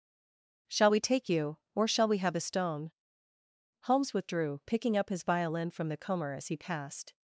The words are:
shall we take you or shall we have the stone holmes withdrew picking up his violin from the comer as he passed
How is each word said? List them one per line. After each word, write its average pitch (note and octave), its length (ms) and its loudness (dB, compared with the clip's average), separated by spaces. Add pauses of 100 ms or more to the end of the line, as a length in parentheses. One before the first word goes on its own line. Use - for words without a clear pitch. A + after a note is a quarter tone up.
(680)
shall G#3+ 220 6
we G#3+ 120 6
take - 280 0
you D#3 280 0 (180)
or G#3+ 120 2
shall A3 200 2
we G#3+ 120 2
have F3+ 140 0
the E3 100 -2
stone E3 500 -4 (920)
holmes C4+ 300 2
withdrew E3 520 -2
picking A3+ 320 0
up G3+ 120 0
his F3+ 140 -4
violin E3+ 480 0
from E3 180 -4
the D3+ 80 -4
comer E3+ 360 -4
as C#3 160 -10
he D#3+ 80 -2
passed D3+ 560 -8 (160)